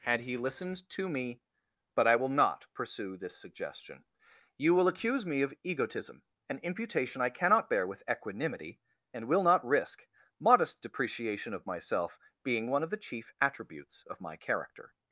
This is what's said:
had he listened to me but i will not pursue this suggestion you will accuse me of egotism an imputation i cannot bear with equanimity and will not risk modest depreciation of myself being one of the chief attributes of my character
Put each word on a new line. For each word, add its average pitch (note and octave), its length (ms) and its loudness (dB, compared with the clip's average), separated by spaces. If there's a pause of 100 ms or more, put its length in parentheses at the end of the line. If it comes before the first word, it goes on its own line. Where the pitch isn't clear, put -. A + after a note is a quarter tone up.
had A#2+ 200 2
he B2 140 -4
listened F3+ 540 -4
to F#3+ 180 -4
me B2+ 340 -4 (540)
but A#2 120 6
i A#2 80 8
will C3 140 0
not C3+ 440 4
pursue G2+ 440 -6
this F2+ 200 -8
suggestion D2 680 -10 (520)
you D#3 160 4
will F3+ 140 6
accuse A3+ 380 0
me C#3 180 0
of C3+ 100 -2 (100)
egotism C3+ 600 -4 (240)
an C#3 120 -4
imputation F3 600 -2
i B2 80 2
cannot F#3 400 2
bear G2 160 4
with G2 240 -8
equanimity A2 680 -4 (340)
and A2+ 140 -8
will F3 160 2
not F3+ 220 4
risk A#2+ 420 0 (320)
modest G3+ 400 4
depreciation A2+ 760 -4
of F2+ 120 -6
myself F2 520 -2 (280)
being A#2 240 0
one C#3+ 140 2
of E3 80 -4
the G#3 120 -6
chief - 380 -10
attributes E2+ 680 -4
of F#2 120 -10
my E2 160 -8
character - 580 -6 (180)